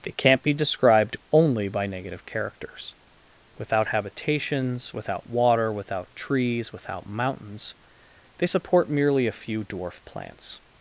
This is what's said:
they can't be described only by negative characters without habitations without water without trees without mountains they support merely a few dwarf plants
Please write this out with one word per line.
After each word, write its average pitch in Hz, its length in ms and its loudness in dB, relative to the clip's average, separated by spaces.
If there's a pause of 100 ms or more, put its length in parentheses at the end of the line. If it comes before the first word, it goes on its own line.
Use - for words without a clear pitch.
they - 80 -6
can't - 320 4
be 151 100 2
described 120 640 4 (140)
only 139 360 4
by 101 180 -2
negative 92 400 -8
characters - 720 -10 (600)
without 110 320 0
habitations 127 1040 -2
without 107 360 -6
water 117 440 4
without 98 420 -6
trees 123 560 -2
without - 380 -10
mountains 110 680 -6 (640)
they 180 100 2
support 175 440 2
merely 143 380 4
a 107 40 2
few 107 340 -6
dwarf 90 400 -8
plants - 560 -10 (200)